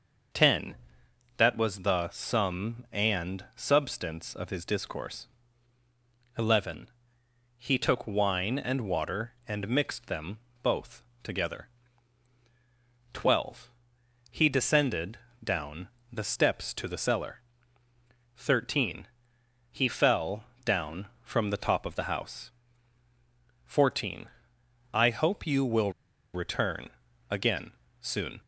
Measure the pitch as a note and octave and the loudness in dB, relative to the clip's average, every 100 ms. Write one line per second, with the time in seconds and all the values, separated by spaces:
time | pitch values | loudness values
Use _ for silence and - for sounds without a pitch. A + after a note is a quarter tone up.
0 | _ _ _ - D3+ F2 - - - - | _ _ _ 4 4 4 -4 -12 -18 -20
1 | - _ _ - A#2 A2 A2+ G2 G2 F2+ | -20 _ _ 4 4 6 0 2 2 2
2 | E2+ - - A#2 F#2+ F2+ G#2+ A#2 - G2+ | 0 -6 0 2 2 0 -4 -6 -8 0
3 | G#2+ F#2+ F2 F#2+ - - - D3 C#3 - | 0 0 -2 -6 -10 -12 4 4 4 -6
4 | E2+ D#2+ - - F#2+ F#2 - G#2 - - | -6 -6 -10 -8 -6 -6 -2 -2 -2 -8
5 | A1+ - - _ _ _ _ _ _ _ | -8 -12 -16 _ _ _ _ _ _ _
6 | _ _ _ - A2 A2 F#2+ E2 F2 _ | _ _ _ -4 2 2 2 -10 -14 _
7 | _ _ _ _ _ _ - C3 - B2+ | _ _ _ _ _ _ -2 2 2 0
8 | - G2+ G2+ F#2 F#2+ C3+ - C3 G#2 E2+ | 0 2 2 2 0 -2 -2 -2 0 -2
9 | D2+ F#2+ A#2 _ - G#2 G2+ C3+ C#3+ - | -2 -4 -6 _ -8 -6 0 0 0 -8
10 | - E2+ D#2 G#2+ _ _ B2+ F2+ - - | -6 -6 -6 -10 _ _ 0 0 -4 -20
11 | _ _ - F#2 E2+ - - _ _ _ | _ _ -6 -2 -2 -4 -14 _ _ _
12 | _ _ _ _ _ _ _ _ _ _ | _ _ _ _ _ _ _ _ _ _
13 | _ - - G#2+ - - - _ _ _ | _ 0 4 4 0 -12 -20 _ _ _
14 | _ _ _ - D3+ C3 - D3+ C#3+ F2 | _ _ _ 0 2 2 4 2 2 -2
15 | F2 - - _ - E2+ D2 D2+ G2 _ | -6 -10 -20 _ -4 -2 -4 -10 -12 _
16 | _ - G#2 - C#3+ - - - F2+ F2 | _ -8 -6 2 2 2 -8 -8 -6 -2
17 | - A2 D#2 - _ _ _ _ _ _ | 0 0 -2 -10 _ _ _ _ _ _
18 | _ _ _ - - B2 - C#3+ G#2+ D2+ | _ _ _ -8 2 2 2 -2 -2 -4
19 | - _ _ _ _ _ _ - B2+ - | -16 _ _ _ _ _ _ -4 -2 4
20 | C#3 G#2 E2 G#2 - _ - F#2 D2+ E2+ | 4 4 0 -6 -10 _ 0 0 -2 -8
21 | G2+ _ - A#2+ G#2 G2 - F#2+ F#2 - | -10 _ -2 0 0 0 2 0 0 -4
22 | F2+ E2 - - - _ _ _ _ _ | -4 -4 -6 -14 -16 _ _ _ _ _
23 | _ _ _ _ _ _ _ - C3+ - | _ _ _ _ _ _ _ 4 4 2
24 | - - - - _ _ _ _ _ A2+ | -6 -8 -14 -18 _ _ _ _ _ 2
25 | A#2+ A2+ E3 G3+ D#3+ C#3 C3 A2+ G2+ - | 2 4 0 0 0 2 4 2 2 -2
26 | _ _ _ F2+ E2+ - G#2 E2 - - | _ _ _ -6 -4 0 0 -2 -10 -18
27 | _ _ _ G#2 A#2 F2 - _ _ _ | _ _ _ 0 0 0 -6 _ _ _
28 | - - C#2 G#1+ | -6 -4 -4 -8